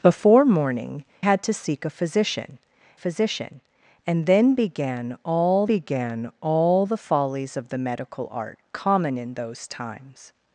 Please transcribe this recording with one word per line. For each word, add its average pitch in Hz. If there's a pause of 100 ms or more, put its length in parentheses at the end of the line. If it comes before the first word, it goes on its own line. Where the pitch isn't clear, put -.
Before 214
morning 135 (160)
had 196
to 220
seek -
a 156
physician 170 (360)
physician; - (460)
and 170
then 220
began 135
all 175
began 127 (100)
all 165
the 208
follies 139
of 127
the 131
medical 127
art, 110 (160)
common 175
in 123
those 120
times. 123 (200)